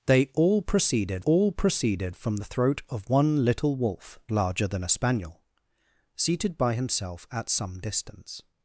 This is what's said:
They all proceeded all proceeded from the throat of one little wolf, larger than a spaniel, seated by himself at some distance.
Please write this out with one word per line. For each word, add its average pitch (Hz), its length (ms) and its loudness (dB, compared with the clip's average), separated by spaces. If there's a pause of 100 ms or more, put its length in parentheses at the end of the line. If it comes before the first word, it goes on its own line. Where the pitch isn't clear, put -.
They 131 280 4
all 190 280 4
proceeded 101 600 0
all 185 280 4
proceeded 98 640 0
from 107 220 -2
the 101 80 -6
throat 131 460 0
of 107 200 -8
one 143 340 4
little 135 320 2
wolf, 113 440 -6 (120)
larger 101 360 0
than 92 160 -4
a 90 60 -6
spaniel, 110 520 -2 (760)
seated 170 420 -2
by 120 180 2
himself 101 560 -6
at 117 180 -8
some 92 300 -4
distance. - 640 -8 (240)